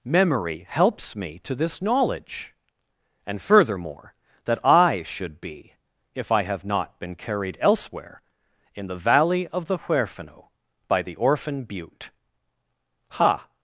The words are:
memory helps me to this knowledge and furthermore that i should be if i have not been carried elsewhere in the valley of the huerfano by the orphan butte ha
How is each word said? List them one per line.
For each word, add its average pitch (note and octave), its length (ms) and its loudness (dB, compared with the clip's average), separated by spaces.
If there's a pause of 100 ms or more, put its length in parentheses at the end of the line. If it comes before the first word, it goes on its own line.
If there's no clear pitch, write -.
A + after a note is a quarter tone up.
memory A#2 640 0
helps - 480 0
me E2+ 280 -6
to - 100 -6
this D3+ 260 -4
knowledge G3+ 760 -2 (680)
and G2+ 160 -6
furthermore G2+ 760 0 (300)
that A#2 200 0
i C#3+ 380 6
should D#2+ 360 -10
be D2+ 340 -12 (420)
if B2+ 160 -4
i G#2+ 100 4
have F#2+ 240 -4
not G2+ 340 -4
been F2+ 140 -8
carried G2 480 -4
elsewhere - 640 0 (500)
in G2 140 -8
the F#2 80 -4
valley D3+ 540 2
of E3+ 180 -6
the F#3+ 100 -2
huerfano - 760 -4 (360)
by F#2 140 2
the E2+ 140 -8
orphan C3+ 500 -2
butte F#2 460 -12 (960)
ha - 400 2 (140)